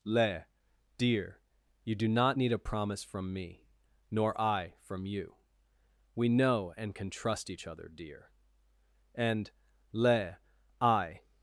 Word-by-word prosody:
"Le, 105 -6 +2 0.5
dear, 115 -6 +1 0.4
you 110 - -2
do 110 +1 0
not 125 +4 +4
need 125 -2 +3
a 110 - +2
promise 105 0 -3
from 95 -2 -7
me, 90 -1 -10 0.4
nor 110 0 +1
I 105 -6 +1
from 95 0 -8
you. 100 0 -6 0.8
We 120 0 +2
know 120 -7 +4
and 105 -3 -7
can 95 -3 -7
trust - - -3
each - - -10
other, - - -12
dear. 80 -1 -16 0.8
And, 115 -3 0 0.4
Le, 115 -4 +3 0.4
I - - +3
110 Hz, 130 wpm, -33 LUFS, 95-115 Hz, 0.8 s, not